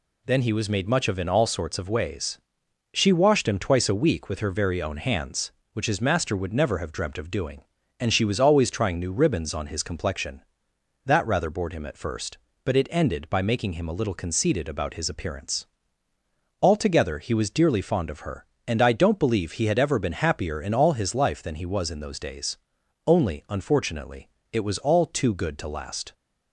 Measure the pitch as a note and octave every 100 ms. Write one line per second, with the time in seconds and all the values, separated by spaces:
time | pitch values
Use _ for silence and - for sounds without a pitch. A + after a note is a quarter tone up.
0 | _ _ A2+ C3 A#2+ G#2+ G2+ G2+ F#2 B2+
1 | - F#2 F2 G2 A2+ - E2 - F#2 A2+
2 | D#2+ C#2+ - - _ _ _ _ _ -
3 | G3 E3+ G3 G#3 - G2 - C3 - G2+
4 | D#3 E2 - G2 G#2 F#2 G2 F2+ D#2 D2+
5 | B2+ F#2+ C2+ - - _ _ - A2 G2
6 | B2 E3 - G2 F#2 A2+ D3+ F2+ D#2+ -
7 | D#2+ - D#2+ G#2+ D2+ C#2+ _ _ _ _
8 | A#2+ - G#2+ G2+ C#3 D3 A#2+ - G#2+ F2
9 | F2+ F#2+ D#3 F#2+ D#2 D#2+ D2+ D#2 - E2
10 | G2+ - D2 C2+ _ _ _ _ _ _
11 | C3+ D#3 - F2+ D#2+ E2 E2+ E2 D2 -
12 | D#2 B1 - - _ _ - C3 C3 E3+
13 | D#3 D2+ D2 F#2+ F#2+ B2 G2+ E2 E2 F2
14 | G#2 F2+ F2 - F3 G2+ D2+ D2+ D2 -
15 | E2 D2 E2 C#2 - - - _ _ _
16 | _ _ _ _ _ _ E3+ G#3 A3 D#3+
17 | F#2 D2 - A2+ G#2+ - E3 A2 - G2+
18 | D#2 D2+ - C2 _ _ - A2+ A#2+ A2+
19 | F#3+ G#3 C#3 A2+ D#2+ - G#2+ G#2+ C#3+ C3
20 | F#2 E2 D#3+ - F2+ D2+ F#2 A2+ D#3+ B2+
21 | F#2 A#2+ C3+ D2+ F2 D#2 F2 G2 E2+ D#2
22 | C#2+ C#2 D2 C2+ - - _ _ _ _
23 | - F3 A2+ D2 - G2 - C#3+ - D#2
24 | C2 C2+ - _ _ A2+ G2+ F#2+ C#3 F3
25 | D#3+ - C3 F#2+ E2+ D2 D#2 D2+ C2 -
26 | - _ _ _ _